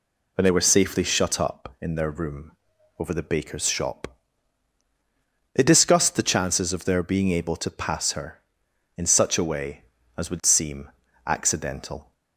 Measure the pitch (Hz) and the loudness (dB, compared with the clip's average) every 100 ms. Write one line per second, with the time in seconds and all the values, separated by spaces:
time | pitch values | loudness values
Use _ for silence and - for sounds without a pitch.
0 | _ _ _ - 95 87 - 101 92 - | _ _ _ 0 2 4 4 4 4 0
1 | 90 - 90 - 82 - - _ 85 80 | -2 0 0 0 -4 -4 -20 _ -6 -4
2 | 78 73 80 71 76 _ _ _ _ - | -4 -4 -8 -8 -16 _ _ _ _ -10
3 | 85 82 73 80 - - - - 67 - | -6 -4 -2 -4 -4 -4 -4 -2 -4 -6
4 | - _ _ _ _ _ _ _ _ _ | -16 _ _ _ _ _ _ _ _ _
5 | _ _ _ _ _ - 131 160 - 175 | _ _ _ _ _ 2 6 6 8 6
6 | - - - 104 90 - 87 90 - 90 | 4 0 0 0 0 -2 -2 -2 0 0
7 | 85 95 95 85 85 80 95 - - 80 | 2 0 2 0 -2 -4 -6 -4 -4 -2
8 | - - 71 - _ _ _ _ _ - | -4 -4 -10 -16 _ _ _ _ _ -6
9 | 85 - 104 - 85 73 69 71 _ _ | 0 2 2 0 -2 -4 -6 -10 _ _
10 | _ - 85 87 - - 78 71 67 _ | _ -10 -8 -2 2 2 0 -8 -14 _
11 | _ _ - 78 - 80 73 69 - 67 | _ _ -4 -2 -2 -4 -6 -8 -12 -14
12 | - _ _ | -14 _ _